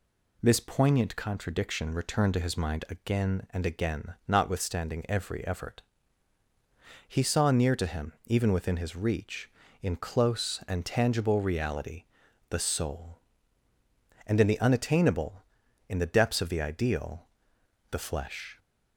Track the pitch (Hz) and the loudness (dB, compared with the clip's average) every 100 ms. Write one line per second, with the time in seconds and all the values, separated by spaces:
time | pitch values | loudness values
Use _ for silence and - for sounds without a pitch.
0 | _ _ _ _ 120 113 - - 135 139 | _ _ _ _ 4 4 0 2 4 4
1 | 104 - - 101 - 82 - - 78 82 | 2 -4 -6 -6 -4 -4 -4 -4 -4 -4
2 | - - 101 92 85 87 80 78 - 92 | -4 0 2 2 -2 -2 -2 -2 -6 -12
3 | - 98 95 95 - 95 87 82 85 76 | -4 -2 0 -2 -4 -4 -4 -2 -4 -4
4 | - - - 101 - 92 - 87 82 80 | -10 -14 2 2 2 -2 -4 -4 -4 -6
5 | - 101 - - - 90 - - _ _ | -2 -4 -4 -8 -6 -6 -8 -14 _ _
6 | _ _ _ _ _ _ _ _ - - | _ _ _ _ _ _ _ _ -20 -20
7 | _ - 131 160 147 127 127 131 90 82 | _ 0 2 4 4 6 4 2 -2 -4
8 | 73 _ - 117 117 90 - 87 82 87 | -10 _ 0 2 4 2 0 -2 -4 -4
9 | 110 82 - - - _ - _ 98 85 | -2 -2 -6 -14 -16 _ -20 _ -6 -4
10 | - 123 120 113 - - - 92 90 - | -2 2 2 0 -6 -6 -4 -4 -2 0
11 | 120 117 107 104 98 82 76 73 73 82 | 2 2 2 2 2 0 -2 -4 -8 -12
12 | _ _ _ _ _ 87 - - 80 76 | _ _ _ _ _ -4 -2 -2 -4 -6
13 | 82 - _ _ _ _ _ _ _ _ | -14 -20 _ _ _ _ _ _ _ _
14 | _ _ - 107 104 107 120 127 - 156 | _ _ 0 4 6 6 4 2 2 4
15 | 165 82 76 - _ _ _ _ _ 90 | 4 2 -4 -8 _ _ _ _ _ -2
16 | 85 110 110 - 87 87 76 80 123 90 | 2 4 4 0 -2 -2 -4 -2 0 0
17 | 80 80 _ _ _ _ _ _ _ - | -4 -12 _ _ _ _ _ _ _ -8
18 | - 80 - - - - _ _ _ | -4 -6 -6 -12 -16 -18 _ _ _